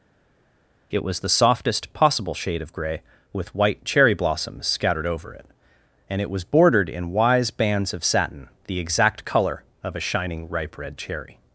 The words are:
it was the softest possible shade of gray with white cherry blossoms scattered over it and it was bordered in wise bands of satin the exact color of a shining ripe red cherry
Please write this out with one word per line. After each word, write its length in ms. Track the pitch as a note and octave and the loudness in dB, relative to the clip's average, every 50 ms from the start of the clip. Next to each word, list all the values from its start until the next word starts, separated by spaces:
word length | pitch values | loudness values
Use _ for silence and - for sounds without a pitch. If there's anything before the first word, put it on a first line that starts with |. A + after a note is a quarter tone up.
| _ _ _ _ _ _ _ _ _ _ _ _ _ _ _ _ _ _ | _ _ _ _ _ _ _ _ _ _ _ _ _ _ _ _ _ _
it 120 | - G2+ - | -4 -4 -2
was 160 | F#2+ F2+ - | -2 -4 -4
the 100 | - F#2 | -2 -2
softest 640 | - - A#2+ A#2 B2 - - A#2 G#2 - - - _ | 2 4 4 4 4 2 0 -4 -4 -4 -6 -10 _
possible 400 | - D#3 D3+ - - G2+ F2+ D2+ | 2 2 4 4 0 -4 -6 -8
shade 280 | - - G2 E2+ D#2+ | -6 -6 -4 -4 -4
of 120 | D2+ D#2 _ | -6 -8 _
gray 280 | - D#2 D#2 D#2+ D#2 _ _ _ _ _ _ | -6 -4 -4 -4 -6 _ _ _ _ _ _
with 240 | - G2 F2 - - | -8 -8 -8 -6 0
white 300 | F#2+ G#2 G#2+ - - - | 2 2 2 2 -2 -8
cherry 280 | - - D3 C#3 B2 G#2 | 0 4 6 6 6 6
blossoms 540 | - F2+ D#2+ D2+ - - - - - - | 4 2 0 0 -2 -6 -10 -10 -6 -4
scattered 380 | - - - - F#2+ E2+ D#2 D#2 | -4 -2 0 0 0 0 0 -2
over 280 | E2+ E2+ D#2 D#2 - - | -4 -4 -4 -8 -14 -18
it 120 | - - _ _ _ _ _ _ _ _ _ _ _ _ _ | -18 -20 _ _ _ _ _ _ _ _ _ _ _ _ _
and 100 | G2 G2 | -2 -2
it 80 | G2+ - | -2 -2
was 140 | F#2+ F#2+ | -4 -6
bordered 460 | F2+ _ - D3+ F3 F3 B2 G#2 F#2+ E2 | -4 _ 6 6 8 8 6 4 2 0
in 240 | B1 E2+ F2+ E2+ | -4 -6 -6 -2
wise 400 | F2 G#2 A2+ A#2+ B2+ B2+ B2 - | 0 2 4 4 4 2 2 -2
bands 420 | - - A#2 G#2 G#2 G2+ G2 F#2 - | -2 0 0 0 2 0 -2 -4 -6
of 80 | F2 | -4
satin 460 | - - - G2+ F2 D2 B1+ C#2+ C2 - _ _ _ | -4 0 0 0 0 0 -6 -14 -18 -18 _ _ _
the 140 | - F#2+ F2+ | -6 -6 -6
exact 440 | E2+ E2+ - - A2 G#2+ - - - | -4 -2 0 2 2 2 0 -4 -14
color 380 | - - A#2+ G2 F2 D2 - _ _ _ _ - | -2 0 0 0 0 -2 -6 _ _ _ _ -10
of 100 | G2 F2+ | -8 -6
a 60 | E2+ | -6
shining 480 | - - - F#2 F2+ F2+ E2 D#2+ E2 E2+ | -6 -4 -4 -4 -4 -4 -6 -8 -8 -6
ripe 280 | F2 E2 D#2+ D2+ - | -6 -6 -6 -6 -10
red 220 | - D2 C#2 D2 - | -12 -12 -12 -12 -12
cherry 420 | - - F2 D2+ C2 - - _ _ _ | -10 -8 -8 -8 -8 -14 -20 _ _ _